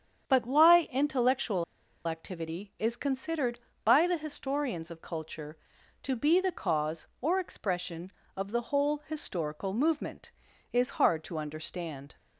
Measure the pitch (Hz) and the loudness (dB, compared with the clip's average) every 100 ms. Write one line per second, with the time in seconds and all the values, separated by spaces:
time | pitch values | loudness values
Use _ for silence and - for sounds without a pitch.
0 | _ _ _ 262 226 277 330 349 - 254 | _ _ _ 0 2 6 8 8 4 0
1 | 294 269 240 262 - 190 170 _ _ _ | 0 4 2 2 0 -2 -2 _ _ _
2 | 165 160 - 170 160 165 202 _ 220 226 | -6 -6 -8 -6 -6 -6 -10 _ -4 -2
3 | 285 262 - 320 247 240 _ _ - 269 | -2 -2 -2 -2 -2 -4 _ _ 4 4
4 | 349 330 294 - 269 285 285 175 165 165 | 4 0 -4 -6 -2 -2 0 -4 -6 -10
5 | - 160 156 - 151 160 _ _ _ _ | -6 -6 -6 -8 -10 -12 _ _ _ _
6 | - 240 294 349 359 339 196 156 151 170 | -4 0 2 2 2 -2 0 0 0 -4
7 | - _ 294 381 349 - 208 175 - 165 | -12 _ 0 0 -2 -6 -2 -2 -4 -8
8 | 185 _ _ - 196 233 233 285 285 294 | -10 _ _ -8 -2 -2 0 0 2 -2
9 | - 302 - 185 151 151 190 214 311 311 | -4 -8 -4 -4 -4 -4 -4 2 2 0
10 | 165 92 - _ _ _ _ 240 254 - | -4 -8 -18 _ _ _ _ 0 0 2
11 | 247 160 - 160 151 156 - 185 170 139 | 2 2 -4 -4 -4 -6 -8 -6 -6 -8
12 | 143 - _ | -12 -18 _